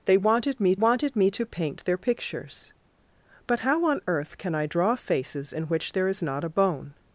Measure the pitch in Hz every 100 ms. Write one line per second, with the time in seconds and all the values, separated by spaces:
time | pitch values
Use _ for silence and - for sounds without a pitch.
0 | - 190 202 233 277 262 190 190 220 240
1 | 285 214 196 - 226 - 160 139 - 139
2 | - 240 - 135 139 - - _ _ _
3 | _ _ _ - - 240 254 320 330 285
4 | - 160 151 - 190 160 151 170 190 240
5 | - 151 127 143 143 - 156 160 - 190
6 | 190 190 156 139 165 196 196 143 143 -
7 | _